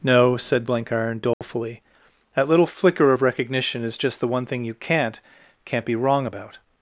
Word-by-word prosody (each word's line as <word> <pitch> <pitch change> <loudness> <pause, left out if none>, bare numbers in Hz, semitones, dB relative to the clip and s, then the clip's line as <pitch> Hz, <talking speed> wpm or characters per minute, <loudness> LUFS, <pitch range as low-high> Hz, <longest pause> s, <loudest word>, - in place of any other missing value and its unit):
"No," 125 -1 +5
said 125 -1 +2
Blenkiron 115 -2 -2
dolefully, 115 -1 -5 0.5
"that 135 +1 +1
little 165 +2 +6
flicker 165 -5 +3
of 130 +1 +1
recognition 130 -1 0
is 115 0 -4
just 135 -4 -1
the 125 -1 -1
one 125 0 -2
thing 120 0 -6
you 115 -1 -7
can't 120 -2 -1 0.5
can't 120 - -3
be 120 - -2
wrong 135 +2 +1
about. 115 - -11
125 Hz, 175 wpm, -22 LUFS, 115-135 Hz, 0.5 s, little